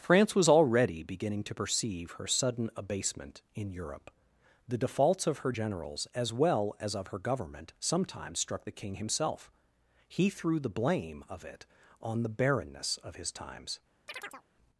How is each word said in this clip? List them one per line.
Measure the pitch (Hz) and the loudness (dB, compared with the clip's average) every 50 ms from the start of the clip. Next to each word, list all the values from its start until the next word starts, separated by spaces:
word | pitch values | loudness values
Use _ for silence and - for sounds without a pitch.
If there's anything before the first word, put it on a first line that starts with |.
France | - - 175 190 214 214 - | 6 8 8 8 8 6 6
was | 202 175 165 | 4 8 10
already | 147 160 165 127 113 120 127 95 85 80 78 | 10 10 8 8 8 6 6 4 2 -6 -6
beginning | - 95 90 110 104 104 104 104 | -8 -6 -4 -2 -2 -2 -2 -4
to | - | -6
perceive | 107 - 104 - - - - 113 95 87 87 - | -4 -4 -2 -2 -2 -2 -2 -2 -4 -6 -8 -10
her | - - 101 | -10 -10 -4
sudden | - - - 135 127 117 120 117 107 - | -2 0 2 2 0 0 0 -4 -4 -4
abasement | - 104 95 104 98 95 - - - 69 69 - - _ _ _ | -8 -6 -4 -4 -2 -2 -4 -4 -6 -12 -12 -16 -18 _ _ _
in | - 104 101 | -8 -6 -6
Europe; | 90 87 87 73 73 - _ - _ _ _ _ _ _ _ _ _ _ _ | -6 -8 -8 -8 -8 -10 _ -20 _ _ _ _ _ _ _ _ _ _ _
the | - 123 | -6 -2
defaults | 110 131 127 - - 135 160 185 - - | -2 -2 -2 4 4 4 4 4 2 0
of | 170 143 - | -2 -2 0
her | - 131 | -2 -2
generals | 123 110 107 110 101 85 76 73 73 - - - - | 0 0 -2 -2 -2 -4 -6 -8 -8 -8 -10 -6 -4
as | 123 123 - | -4 -4 -2
well | 113 120 151 180 156 110 104 104 - _ | 2 2 4 4 4 2 0 -2 -4 _
as | 107 104 101 | -6 -4 -4
of | 101 95 | -4 -6
her | - - | -6 -8
government | 98 - 120 131 123 90 76 71 73 80 - _ _ | -6 -2 -2 -2 -2 -4 -8 -10 -14 -14 -16 _ _
sometimes | - - 160 185 185 - - - 78 - 82 - | -2 0 0 0 0 -2 -6 -12 -12 -8 -6 -6
struck | - - 101 - - | -4 -4 -4 -6 -6
the | 107 - | -10 -12
king | - - 101 95 | -8 -8 -8 -6
himself; | 90 107 110 - - 151 147 - - - - _ _ _ _ _ _ _ _ _ _ _ _ | -6 -4 -4 -2 -2 -2 -2 -4 -6 -12 -20 _ _ _ _ _ _ _ _ _ _ _ _
he | - - 185 202 | 0 2 2 2
threw | - - - 165 165 160 | 2 0 0 0 0 2
the | 135 113 90 | 0 -2 -2
blame | 113 110 143 185 156 90 80 76 73 - - | 0 2 2 2 0 -2 -6 -10 -12 -12 -12
of | 95 90 - | -12 -12 -12
it | - - - - _ _ _ - - - _ | -14 -14 -16 -20 _ _ _ -20 -20 -20 _
on | - 113 113 117 117 | -6 -4 -2 -2 -2
the | 110 110 | -2 0
barrenness | - 127 135 143 113 78 71 69 69 - - - - - | 2 2 4 4 2 0 -6 -12 -8 -6 -6 -6 -6 -8
of | 110 - | -14 -12
his | - - - | -8 -8 -8
times. | - - - 71 64 64 - - - - _ _ _ _ _ - - - 403 - - 254 _ _ _ _ _ _ _ | -8 -8 -12 -12 -12 -14 -12 -12 -12 -12 _ _ _ _ _ -14 -14 -12 -12 -14 -16 -18 _ _ _ _ _ _ _